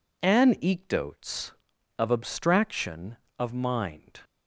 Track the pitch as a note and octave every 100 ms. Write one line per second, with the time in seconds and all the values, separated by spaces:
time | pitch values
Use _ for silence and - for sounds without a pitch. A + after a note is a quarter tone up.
0 | _ _ F3+ A3 C4 - F3 F#3 _ F2
1 | C#2+ - - - - _ _ _ _ -
2 | A2+ A#2+ - - E3+ F#3 A3 - G2 D#2+
3 | F#2 A#2+ _ - A#2+ B2 B2+ A#2+ F#2+ D2+
4 | _ - _ _